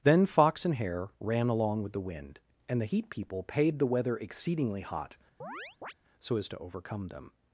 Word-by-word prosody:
Then 160 +7 +9
Fox 160 -2 +5
and 170 -3 +2
Hare 90 -5 -4
ran 115 +3 +1
along 110 -2 +1
with 100 0 -9
the 100 - -3
wind, 80 -8 -10 0.3
and 125 -1 0
the 110 - -3
Heat 220 - -2
People 95 -4 -7
paid 150 - +1
the 140 - +4
weather 125 -1 +1
exceedingly 135 - 0
hot, 95 - -8 1.0
so - - -2
as - - -2
to - - -10
overcome 95 +2 -9
them. - - -15
115 Hz, 185 wpm, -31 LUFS, 95-145 Hz, 1.0 s, Then